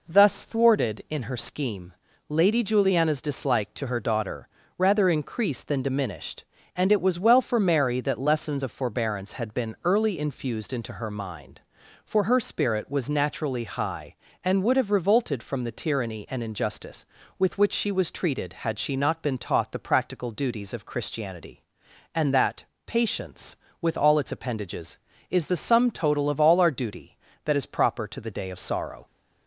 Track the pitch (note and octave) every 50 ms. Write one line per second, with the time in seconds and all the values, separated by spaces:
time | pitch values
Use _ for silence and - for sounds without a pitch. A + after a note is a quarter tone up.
0 | _ - D#3+ G3 G3+ G3+ - - - _ - A3+ A#3 A#3 A3 D#3+ C3 A2 G#2+ -
1 | - _ D#3 D3 A#2 A2 C3 A#2 - - _ - C#3+ B2 G#2 F#2 F2+ F2+ - _
2 | _ _ _ _ _ _ D3+ D#3 E3+ G3+ G#3+ A#3+ A3 F3+ G#3+ G#3 G3 F#3+ F#3 E3+
3 | E3 D#3+ D3+ C3+ - D3+ C3+ - - C#3 B2 A2+ G#2 _ _ - C#3 A#2+ B2+ A#2+
4 | G#2 A#2+ A2 G#2+ G#2 F#2+ D#2+ C#2+ - _ _ _ _ _ _ - F3+ F#3+ G3+ G#3+
5 | G3 F3+ E3 D3+ C#3+ - - - A#3 F3 C3 - - - D3 C3+ B2 C3+ B2+ C#3
6 | C#3 A2 F2 D#2 - - - - - _ _ _ _ _ _ - F#3 F#3+ G#3+ G3
7 | E3+ F#3+ E3 F3 F#3 A3+ A#3+ C4 B3 - B3 A3+ G3+ F3+ E3 D3+ C#3 B2 A#2+ B2+
8 | A#2+ C#3 A#2+ - C3+ D3 D3+ D3+ - - D3 C#3 B2+ A#2+ - - C3+ A#2+ G#2+ B2
9 | A2+ A2 G#2+ G2 G2 - - - A#2+ G#2+ - B2+ A#2 A2 G#2+ _ - F3 F#3+ G#3+
10 | A3 A3 F#3+ - D3+ D3+ - - - C3 A#2 A2 G#2+ - C3 A#2+ A2+ - G2+ F2+
11 | A2+ G#2+ G#2 G#2 G2+ F#2 E2+ D2+ C#2+ - - - _ _ _ _ - - - -
12 | _ _ - G#3+ F#3 F#3 B3 B3+ - - - - D3 A#2+ A2 G#2+ - - C#3 C#3+
13 | A#2 B2+ D3 D3 C#3+ D3 - - D#3 C#3+ C3 A#2+ A#2 - - - A2 G2 F2+ D#2+
14 | D2+ D2 - _ _ - _ _ - F#3 F#3+ G3 F#3 A3+ B3+ C4 A#3 F#3+ G#3 F#3+
15 | D#3+ F#3+ G#3+ A#3 A3 - D3 A#2 - - C#3 C3 B2 A#2 - - - D#3 C#3+ C#3
16 | A#2+ A2+ A2 A2 G2+ - C3+ B2 A#2 A2+ G#2+ - A#2+ G#2+ - - - - - -
17 | - _ _ - - - _ _ F#3+ F3+ - - G#3 G#3 - - - G#3 G3 F#3
18 | F3+ - - - - E3 C3 A#2 F#2+ F2+ - - - A#2+ A2 - - - C#3 C3
19 | C#3+ D3 D#3 _ - D3 C3 B2 - - D3 A#2+ G#2+ _ - A#2+ _ - D#3 C3
20 | - _ C3+ - B2 A#2+ G#2+ - C#3+ B2+ G#2 G#2+ G2+ G2 - A2 - - - B2+
21 | - - - - G#2+ F#2+ F#2 E2+ C#2+ D2+ B1 _ _ _ _ _ _ _ - -
22 | _ _ _ E3 D3+ C#3+ C3 C3 A#2 G#2 - - - _ _ _ _ - - A#3
23 | A#3+ - - - F#2+ D2+ - - - - - _ _ _ _ _ - E3 D#3 -
24 | - D3+ D3+ D3+ C3+ - B2+ - - B2+ A#2 G#2+ G#2 F2+ - F2+ E2 - - _
25 | _ _ _ _ _ _ F3+ F#3 D#3 - F#3 D#3 - - A#3 A#3 B3 A#3+ - -
26 | - D3+ D3 C#3+ C#3+ D3 C#3+ C#3 D3+ D#3 E3+ F#3 F3+ E3 C3 - B2+ G#2+ - E2+
27 | - - _ _ _ _ _ _ _ D#3 D3 C#3+ C3+ - - - C#3 A#2+ - -
28 | A2 G#2 - B2+ G#2 A2+ F#2+ G#2 F#2+ F#2 F#2 - - - A2+ F#2 E2 C#2+ C2 A1+
29 | - _ _ _ _ _ _ _ _